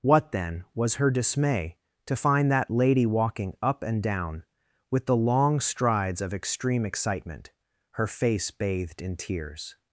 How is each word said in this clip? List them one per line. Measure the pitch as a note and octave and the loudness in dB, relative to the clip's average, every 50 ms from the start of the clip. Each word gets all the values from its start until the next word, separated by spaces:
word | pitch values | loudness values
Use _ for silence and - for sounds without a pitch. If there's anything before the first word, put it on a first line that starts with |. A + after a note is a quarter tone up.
What, | - B2+ D3 D#3 D3+ - | 6 6 6 6 6 2
then, | - G2 F2 E2+ E2+ F2 F2+ _ _ | -4 -4 -2 -4 -4 -8 -10 _ _
was | A2+ A#2 A#2 - | -2 -2 -2 0
her | - C#3 C#3 | 2 2 2
dismay | B2+ B2+ A#2 - - C#3 D3 C#3+ C3 F#2+ D#2+ E2 - _ _ _ _ _ _ | 2 2 0 0 0 0 0 2 0 0 -2 -6 -10 _ _ _ _ _ _
to | - C3+ | -6 -6
find | - - D3 C#3 C#3+ C#3+ C#3 | 0 2 2 4 4 4 4
that | C#3 C3 A#2+ - | 4 2 2 0
lady | A2+ A#2+ B2+ C3 C3+ C3 A#2+ | 0 2 4 4 4 4 4
walking | A2+ G#2+ A2 A2+ A2+ - - G2+ F#2+ - _ | 2 2 2 0 0 -2 -4 -8 -8 -6 _
up | - B2+ C#3 _ - | -2 -2 -2 _ -4
and | A2 A2+ A2 | -4 -2 -2
down | G2+ A2 G2+ F#2+ F2 E2 D#2+ D#2+ - _ _ _ _ _ _ _ _ _ | -2 -2 -2 -2 -4 -6 -8 -10 -12 _ _ _ _ _ _ _ _ _
with | B2+ C3 - | -2 -2 2
the | - B2+ | 2 2
long | A#2 A#2 A#2+ A#2+ C3 C#3 C#3+ D3+ C#3+ | 2 2 2 2 4 4 2 2 0
strides | - - - - B2+ A#2+ A2+ G#2 F#2+ F#2+ F2+ F2 | -2 -4 -2 0 0 2 2 2 0 -2 -2 -4
of | G2 F#2 G2 | -4 -6 -6
extreme | F#2 - - - - - B2+ B2 A#2+ A2+ | -6 -6 -8 -8 -4 -2 0 0 0 -2
excitement, | G2 - - - A2 G2 F2+ - E2+ D#2 A1 - - _ _ _ _ _ _ _ _ | -2 -4 -4 -4 -4 -4 -4 -6 -10 -12 -12 -14 -20 _ _ _ _ _ _ _ _
her | _ - A2 | _ -4 -4
face | G#2 - - C3+ A#2+ A2+ G2 - - | -4 -2 -2 0 0 0 0 -2 -6
bathed | - _ G#2+ G2 F#2+ F#2 F#2 E2 - - | -6 _ -2 -2 -2 -2 -4 -6 -8 -8
in | F2+ F#2 F2+ | -8 -8 -8
tears. | - - - F#2+ E2+ D#2 D2+ D2+ D#2 - - - _ _ _ | -8 -6 -6 -4 -4 -4 -8 -12 -14 -16 -16 -18 _ _ _